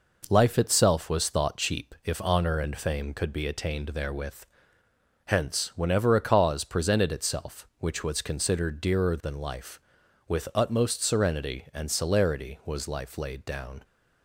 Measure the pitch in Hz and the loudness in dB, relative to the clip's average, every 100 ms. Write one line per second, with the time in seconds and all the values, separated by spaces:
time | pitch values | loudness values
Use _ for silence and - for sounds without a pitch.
0 | _ _ - 101 120 - 113 - 104 82 | _ _ 4 6 6 4 2 6 6 4
1 | - 82 - 80 71 - - 80 - - | 0 -2 0 0 0 -2 -4 -4 -8 -10
2 | - 82 92 90 82 78 71 73 80 73 | -6 -4 2 2 2 0 -2 -4 -4 -4
3 | 71 69 78 76 71 - 82 73 73 73 | -6 -4 -4 -2 -4 -4 -4 -4 -6 -6
4 | 71 71 69 - - _ _ _ _ _ | -6 -6 -8 -10 -20 _ _ _ _ _
5 | _ _ - 98 71 - - - 85 95 | _ _ 0 0 0 -4 -4 -2 0 2
6 | 117 110 - 107 85 71 - 90 82 107 | 4 2 6 4 6 0 -4 -2 2 2
7 | 90 76 - - - - - _ 85 - | 2 0 -4 -4 -8 -16 -20 _ -6 -4
8 | 80 73 - 78 - 87 82 73 92 95 | -4 -4 -4 -4 0 0 0 -2 2 2
9 | 92 80 76 71 73 65 - - _ _ | 2 0 -4 -6 -8 -8 -12 -18 _ _
10 | _ _ _ 82 - 104 117 113 80 - | _ _ _ -4 0 -2 0 2 0 0
11 | - 110 95 76 69 65 - 76 78 - | 0 2 2 2 -4 -8 -10 -8 -4 -2
12 | 82 104 90 71 65 69 - 73 71 71 | 2 4 4 0 -6 -10 -6 -6 -6 -8
13 | 65 - 69 67 - 69 64 67 - _ | -8 -8 -8 -8 -8 -8 -8 -14 -18 _
14 | _ _ | _ _